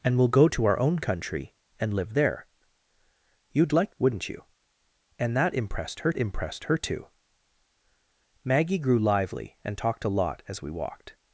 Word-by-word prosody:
and 125 0 +3
we'll 125 0 +7
go 140 +5 +8
to 125 -8 0
our 100 -2 +4
own 150 +8 +2
country 90 - -4 0.2
and 110 -1 -2
live 100 +3 -3
there. 145 0 +2 1.1
You'd 155 +2 +3
like 170 +6 +2
wouldn't 125 -7 +1
you?" - - -11 0.7
And 120 0 -1
that 130 - +3
impressed 110 -8 -5
her 165 - +2
impressed 105 -8 -4
her - - +2
too. - - -5 1.4
Maggie 160 +9 +2
grew 130 -6 +3
lively 100 -4 0
and 105 -1 -6
talked 115 0 -2
a 110 - +1
lot 95 -3 -1
as - - -8
we 75 - -8
walked. 80 +1 -9
120 Hz, 165 wpm, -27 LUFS, 100-140 Hz, 1.4 s, go